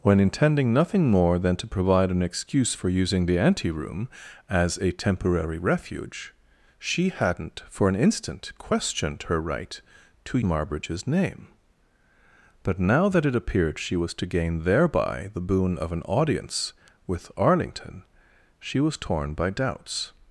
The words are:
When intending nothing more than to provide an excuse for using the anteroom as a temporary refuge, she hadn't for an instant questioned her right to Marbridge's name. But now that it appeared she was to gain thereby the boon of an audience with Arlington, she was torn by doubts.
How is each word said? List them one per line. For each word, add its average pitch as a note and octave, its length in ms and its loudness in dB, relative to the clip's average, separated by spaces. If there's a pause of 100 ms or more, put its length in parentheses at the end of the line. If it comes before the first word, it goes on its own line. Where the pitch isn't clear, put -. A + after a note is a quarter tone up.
When G2+ 180 6
intending C#3 540 4
nothing D#3 380 4
more F2+ 260 6
than F2+ 200 2
to - 100 -10
provide F#2 420 2
an F2+ 140 2
excuse - 500 -2
for - 160 -2
using F#2 380 2
the F2+ 100 4
anteroom F2+ 720 0 (400)
as F2 300 2
a F#2 120 2
temporary F2 680 0
refuge, - 760 -4 (460)
she - 300 -2
hadn't F2 580 -2
for - 200 0
an F#2+ 80 2
instant A#2 640 0
questioned - 680 -4
her E2 160 0
right D#2+ 400 -6 (460)
to - 160 -2
Marbridge's D#2+ 680 -2
name. D#3+ 420 -2 (1120)
But F#2+ 160 -2
now B2+ 300 4
that E3+ 180 2
it B2+ 80 0
appeared E2+ 440 0
she - 180 -4
was E2+ 180 -2
to - 120 -6
gain E2 380 -2
thereby F#2+ 680 0
the F2+ 80 -6
boon F#2 340 0
of E2 160 -6
an F2 100 -4
audience - 680 -2 (340)
with F2 300 -6
Arlington, A#2 680 -2 (540)
she - 220 -2
was D3+ 160 0
torn D2+ 380 -4
by E2+ 160 0
doubts. - 640 -6 (180)